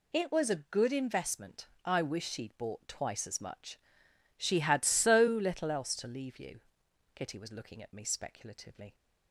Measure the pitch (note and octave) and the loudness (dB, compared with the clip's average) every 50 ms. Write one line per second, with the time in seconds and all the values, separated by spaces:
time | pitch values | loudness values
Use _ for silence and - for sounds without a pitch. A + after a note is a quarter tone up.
0 | _ _ - D#4+ F4 - - D#4+ D4+ A3+ G3+ D#3 C#3+ _ - G3+ A3 B3 C#4 C#4 | _ _ -2 -2 0 2 2 2 4 2 0 -2 -2 _ 2 4 4 4 4 0
1 | C4 A#3+ - F#3 E3+ - - - G2+ F#2+ - - - - _ _ _ F3 F#3 F3 | 0 0 0 -2 -2 -2 -6 -6 -10 -16 -16 -18 -20 -20 _ _ _ 2 2 2
2 | E3 C#3 D#3 E3+ - - - - A#2+ G#2+ _ - A#2+ A2+ G#2+ - _ - - - | 2 2 -2 -2 -4 -4 -6 -8 -8 -10 _ -6 -6 -6 -6 -8 _ -18 -6 -4
3 | C#3+ A#2+ G#2 - - F2+ F2 - G2+ F#2 - _ - - - _ _ _ _ _ | -4 -4 -2 -4 -6 -6 -6 -6 -6 -8 -10 _ -14 -18 -18 _ _ _ _ _
4 | _ _ _ _ _ _ _ _ - - G3 E3+ D3 D#3 D3 C3 - - - - | _ _ _ _ _ _ _ _ -2 0 2 2 6 4 4 4 4 2 2 4
5 | - A3+ A3+ A3+ A#3 A#3 A3+ A3 G3 F#3 E3+ - E3+ D#3 D3+ C#3 B2 - - - | 6 8 8 8 8 6 4 2 0 0 -2 -2 -2 -2 -2 -2 -2 -4 -6 -6
6 | - A#2+ A#2+ C3+ C3+ C3 - - C2+ C2+ - G#2+ _ _ _ _ _ _ _ _ | -6 -10 -8 -8 -10 -10 -12 -12 -16 -16 -16 -18 _ _ _ _ _ _ _ _
7 | _ _ _ - C#3+ - - G2+ G#2 A2 A2 G#2+ A2 - - A2+ G#2 - - G#2 | _ _ _ -10 -10 -10 -10 -14 -14 -12 -14 -14 -14 -14 -16 -18 -16 -16 -16 -12
8 | G#2+ - - - - - _ - - A2+ G2+ - - G2+ - - G2+ G2+ _ _ | -6 -6 -6 -6 -6 -14 _ -16 -18 -18 -18 -16 -18 -20 -18 -18 -20 -20 _ _
9 | _ _ _ _ _ _ | _ _ _ _ _ _